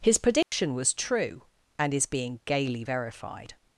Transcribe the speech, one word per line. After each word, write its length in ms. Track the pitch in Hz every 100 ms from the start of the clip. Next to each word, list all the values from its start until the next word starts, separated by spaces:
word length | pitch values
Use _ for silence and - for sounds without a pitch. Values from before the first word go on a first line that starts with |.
His 140 | - 220
prediction 560 | 240 240 - - 170
was 220 | 127 127
true, 480 | - - 240 151 127 - _ _ -
and 160 | 147
is 140 | 139 -
being 320 | 135 123 120
gaily 380 | - 143 135 120
verified. 720 | 117 127 117 - 101 101 - - _